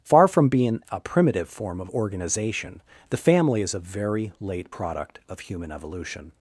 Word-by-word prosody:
Far 160 +5 +9
from 170 -7 +5
being 125 -3 +2
a - - -4
primitive 175 -2 +2
form 105 -7 -8
of 95 0 -10
organization, 105 0 -3 0.3
the - - 0
family 160 -10 +4
is 95 -1 -2
a 100 - -5
very 105 +3 -4
late 95 -3 -7
product - - -7
of - - -12
human 85 -3 -10
evolution. 75 +3 -10
105 Hz, 165 wpm, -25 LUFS, 90-130 Hz, 0.3 s, Far